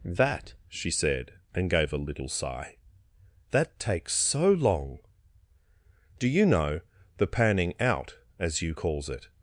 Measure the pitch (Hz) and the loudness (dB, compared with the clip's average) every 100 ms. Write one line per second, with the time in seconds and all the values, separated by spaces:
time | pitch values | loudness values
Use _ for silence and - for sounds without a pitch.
0 | - 87 135 - - - - - 85 - | -6 0 0 0 -10 -20 -16 -8 -4 0
1 | 78 65 60 - _ - 90 85 76 73 | 0 -2 -6 -16 _ -4 0 2 2 -2
2 | 71 71 67 - 69 62 - - - - | -4 -6 -8 -6 -6 -8 -12 -16 -20 -20
3 | _ _ - _ _ 127 160 _ - 87 | _ _ -20 _ _ -2 -2 _ -4 -2
4 | - - - 139 185 190 123 85 69 64 | -2 -2 0 2 2 4 4 2 -2 -12
5 | _ _ _ _ _ _ _ _ _ _ | _ _ _ _ _ _ _ _ _ _
6 | _ - 127 160 208 92 73 78 - _ | _ -2 0 4 4 4 2 -2 -8 _
7 | - - 98 - 113 101 87 - 123 73 | -20 -2 -2 4 4 4 0 0 0 0
8 | - - _ - 85 76 82 80 87 73 | -4 -18 _ -6 -4 -2 -4 -2 -4 -4
9 | 69 64 - _ | -6 -10 -12 _